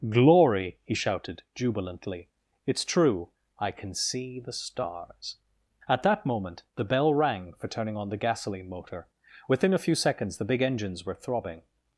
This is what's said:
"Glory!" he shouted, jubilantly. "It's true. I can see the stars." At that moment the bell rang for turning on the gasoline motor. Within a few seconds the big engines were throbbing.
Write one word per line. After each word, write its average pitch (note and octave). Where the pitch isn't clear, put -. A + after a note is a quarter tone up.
"Glory!" B2
he -
shouted, F#2+
jubilantly. F#2+
"It's -
true. A2+
I G#2
can F#2+
see B2+
the B2
stars." -
At B2+
that G#3
moment G2
the B2
bell C3
rang A#2+
for -
turning A2
on G#2
the G#2
gasoline G2+
motor. F2+
Within F#3+
a F3+
few E3
seconds A#2+
the A2
big B2
engines G#2
were F#2+
throbbing. G2